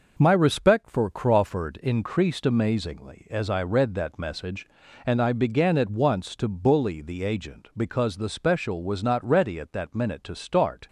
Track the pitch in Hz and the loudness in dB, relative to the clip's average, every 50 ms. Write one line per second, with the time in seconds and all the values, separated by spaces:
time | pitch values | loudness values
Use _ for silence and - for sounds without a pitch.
0 | _ _ _ - 143 160 196 185 160 143 - - - 180 - - _ - - 127 | _ _ _ 4 4 6 6 6 4 2 2 4 4 4 4 4 _ -6 -2 -2
1 | 113 95 - - - 127 113 104 101 - - 92 82 78 - - - 135 120 117 | -2 -2 -4 -2 2 4 4 4 4 2 -2 -6 -6 -6 -8 -4 -4 -2 -2 0
2 | 107 - - 170 190 180 139 - - 135 120 117 107 107 113 107 - - 73 67 | -2 -2 0 0 0 0 0 0 0 2 2 4 2 2 0 0 -2 -6 -10 -10
3 | 67 67 67 - - _ - 107 110 98 101 92 90 90 104 127 135 117 92 92 | -14 -18 -20 -20 -14 _ -4 -4 -2 -2 -2 -2 -2 0 2 2 2 2 0 -4
4 | 82 76 - - 85 78 - - - 90 95 - - _ _ _ - - - - | -6 -6 -6 -8 -8 -8 -8 -8 -8 -8 -8 -8 -12 _ _ _ -20 -20 -20 -8
5 | - 127 120 120 120 120 123 113 127 117 110 139 165 185 175 143 123 104 104 110 | -2 0 0 2 2 0 2 0 0 0 2 2 2 4 2 2 0 0 0 2
6 | 139 147 113 95 - - - - 123 113 98 87 92 131 147 151 131 104 82 78 | 2 2 2 0 -4 -8 -6 -4 -4 -4 -4 0 2 4 4 4 2 -2 -4 -6
7 | 76 78 87 90 92 101 110 104 - - 67 - - - _ 104 113 - - 131 | -8 -8 -6 -4 -2 -2 -2 -4 -6 -10 -16 -18 -20 -16 _ -6 -6 -4 -2 -2
8 | 120 113 82 90 110 104 - - - 160 180 165 - - 92 85 85 95 101 92 | -2 -2 -2 -4 -6 -6 -6 -2 0 0 0 0 -2 -6 -6 -4 -4 -4 -4 -2
9 | 101 120 123 120 - 117 147 190 185 120 85 80 76 - - 101 87 80 - 110 | 0 0 0 -2 0 2 2 2 2 0 -4 -8 -10 -8 -6 -8 -8 -6 -4 -4
10 | 120 107 80 67 - - 87 - - - - 180 156 82 64 - - _ | -2 -2 -4 -6 -10 -14 -14 -12 -10 -2 0 0 0 0 -4 -12 -20 _